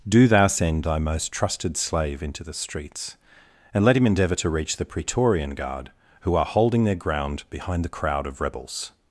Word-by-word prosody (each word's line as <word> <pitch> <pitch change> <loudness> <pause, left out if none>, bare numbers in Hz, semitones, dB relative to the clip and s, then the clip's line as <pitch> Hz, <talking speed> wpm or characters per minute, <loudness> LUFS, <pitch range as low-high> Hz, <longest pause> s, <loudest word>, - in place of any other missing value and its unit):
Do 115 +5 +8
thou 100 -4 +7
send 80 -5 +1
thy 80 -1 -1
most 80 0 -2
trusted - - -2
slave 75 -4 -1
into 75 -2 -8
the - - -13
streets, 75 -2 -7 0.6
and 100 0 +3
let 125 - +8
him 130 -2 +5
endeavour 95 -3 +2
to 90 -1 0
reach 80 -1 -2
the - - -4
praetorian 100 - 0
guard 65 -1 -8 0.3
who - - 0
are - - +3
holding 115 +2 +3
their 100 -3 +2
ground 75 -4 -4
behind 85 -2 -5
the - - -6
crowd 70 -1 -3
of 70 -1 -9
rebels. - - -6
80 Hz, 190 wpm, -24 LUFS, 75-100 Hz, 0.6 s, Do